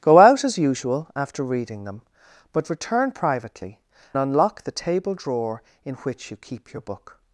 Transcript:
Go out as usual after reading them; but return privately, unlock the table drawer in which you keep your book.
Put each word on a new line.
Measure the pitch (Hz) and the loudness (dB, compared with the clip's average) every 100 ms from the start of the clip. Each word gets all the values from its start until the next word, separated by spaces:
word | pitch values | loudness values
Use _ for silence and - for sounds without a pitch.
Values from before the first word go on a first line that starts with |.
Go | - 165 | 8 10
out | 214 269 | 10 8
as | 277 196 | -2 0
usual | 143 127 123 135 160 | -2 -2 -4 -6 -6
after | 143 139 - | -10 -10 -8
reading | 131 127 113 104 | -6 -6 -6 -12
them; | 101 101 _ _ _ _ _ | -14 -16 _ _ _ _ _
but | 160 151 | -6 -6
return | 165 - 233 269 | -10 -4 -2 -2
privately, | 254 160 131 117 - 92 110 _ _ _ 135 | -4 -4 -4 -8 -16 -18 -18 _ _ _ -4
unlock | 135 143 202 - | 0 2 0 -2
the | - | -12
table | - - 180 190 | -8 -4 -4 -4
drawer | 185 147 120 113 110 _ _ | -8 -6 -6 -6 -8 _ _
in | - 131 | -14 -10
which | 139 120 - | -10 -10 -14
you | 104 | -18
keep | - 120 - | -14 -16 -14
your | - | -18
book. | - 98 - - _ | -14 -14 -16 -20 _